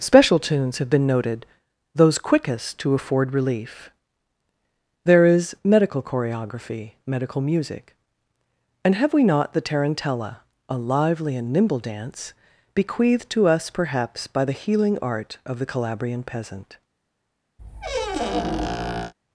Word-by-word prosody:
Special 260 -10 +8
tunes 135 -5 -1
have 140 - -3
been 140 0 +4
noted, 120 -4 -1 0.5
those 160 -2 +6
quickest 130 - -1
to 135 -1 +1
afford 135 0 -1
relief. 130 -4 -3 1.1
There 175 0 +8
is 175 0 +4
medical 200 -9 +4
choreography, 115 -3 -6
medical 130 +1 -4
music. 155 0 -4 0.8
And 190 +1 +4
have 295 +6 +1
we 295 -4 +5
not 145 -9 +3
the 160 - 0
tarantella, 145 -6 -3 0.3
a 130 - -3
lively 145 +4 -1
and 120 0 -6
nimble 185 - +2
dance, 110 -2 -10 0.4
bequeathed 235 +5 +1
to 215 -4 +3
us 165 0 +2
perhaps 135 -10 -3
by 135 -1 -1
the 135 0 -3
healing 210 -1 0
art 110 -4 -6
of 130 -2 -7
the 135 - -4
Calabrian 120 0 -5
peasant? 105 -6 -12
135 Hz, 120 wpm, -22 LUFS, 120-170 Hz, 1.1 s, Special